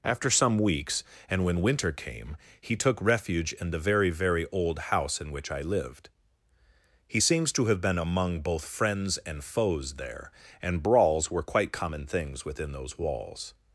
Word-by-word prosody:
"After - - 0
some 120 -4 +6
weeks, 100 -9 +1 0.3
and 95 -1 +1
when 90 -1 +1
winter 110 - +2
came, 75 0 -11 0.2
he 115 - -3
took 130 +1 +2
refuge 95 -6 +1
in 90 - -7
the 85 -1 -3
very 100 +3 +3
very 85 0 0
old 85 -5 -1
house - - 0
in 75 - -9
which 70 0 -8
I - - -4
lived. - - -5 1.0
He 110 - 0
seems 165 +6 +5
to 130 - +2
have 110 -5 +2
been 95 -1 +1
among 85 0 -1
both 80 0 -3
friends 100 -4 0
and 75 -4 -10
foes 75 - -2
there, - - -11 0.3
and 90 -3 -2
brawls 80 +2 +5
were - - -2
quite - - 0
common 75 -4 -6
things 70 -5 -4
within 75 -2 -7
those 65 -2 -10
walls. - - -6
90 Hz, 175 wpm, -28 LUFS, 80-105 Hz, 1.0 s, some